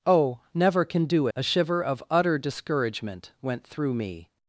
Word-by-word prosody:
Oh, 150 Hz, -9 st, +5 dB, 0.2 s
never 180 Hz, 0 st, +4 dB
can 165 Hz, -1 st, 0 dB
do!" 155 Hz, -4 st, +3 dB
A 130 Hz, -, -4 dB
shiver 175 Hz, +4 st, +2 dB
of 135 Hz, -5 st, -3 dB
utter 170 Hz, -2 st, +4 dB
discouragement 115 Hz, -, -4 dB
went 125 Hz, -2 st, -5 dB
through 140 Hz, -5 st, -3 dB
me. 90 Hz, -7 st, -7 dB
145 Hz, 160 wpm, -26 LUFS, 120-175 Hz, 0.2 s, Oh